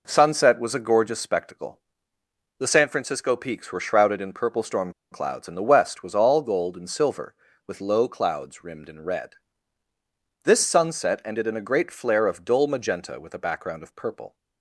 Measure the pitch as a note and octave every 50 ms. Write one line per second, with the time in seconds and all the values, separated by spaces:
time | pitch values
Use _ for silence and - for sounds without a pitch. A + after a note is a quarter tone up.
0 | _ - - D#3+ D3 D#3 D3+ - D3+ B2+ A#2 A#2+ A#2 A2+ C#3 C3 A2 A2+ A2+ A2+
1 | A2+ G#2+ A2+ - - _ - E2+ - - - _ C#2+ A#1+ - _ _ _ _ _
2 | _ _ _ _ _ _ _ _ _ _ _ _ C3 - - D#3+ D3 - - D3
3 | B2+ - C#3 B2+ - C3+ B2 B2 - C3 A2+ - - - - F2+ - - - G#2+
4 | G#2 G2+ G#2 F#2 G2 F#2+ F#2 - - A#2 - A2+ A2 - - G2+ F#2 F2+ F2 _
5 | _ _ - - D#2 C#2 C2 B1+ - - E2+ F2+ G2+ A#2+ C#3+ B2+ F2+ - - -
6 | - F2+ F2+ G2+ A2 B2 C#3 D#3 C#3+ A2+ G2+ F2+ F2 F2+ F2+ F2+ F2 F#2 - -
7 | D3+ C3+ - - C#2 - _ _ _ _ _ _ _ - G2 - F#2+ G2+ G#2 A2
8 | B2 B2+ - - G#2 F2 D#2 D2 C#2 C#2+ - - - E2+ D#2+ D#2 D2+ D#2 D#2 D#2
9 | D#2+ E2+ F2+ D#2 A#1+ - _ _ _ _ _ _ _ _ _ _ _ _ _ _
10 | _ _ _ _ _ _ _ _ _ D#3+ A3+ B3+ - - - F3 E3 E3 D#3+ -
11 | - F2 G2 - - A2 A2 A2 A2 A2+ A2 A2 G2+ G2+ C3 D#3 F3 - - -
12 | - A#2+ G#2+ G#2+ A2 G2 E2+ - F2 - A#2+ C3 D3 C#3+ C#3+ B2+ G#2 A2 F#2 F2
13 | - - B1+ B1+ D#2 E2 - F2+ - E2+ D#2+ - - - E2 D#2+ D#2+ - _ -
14 | - - - - - - _ _ _ _ _ _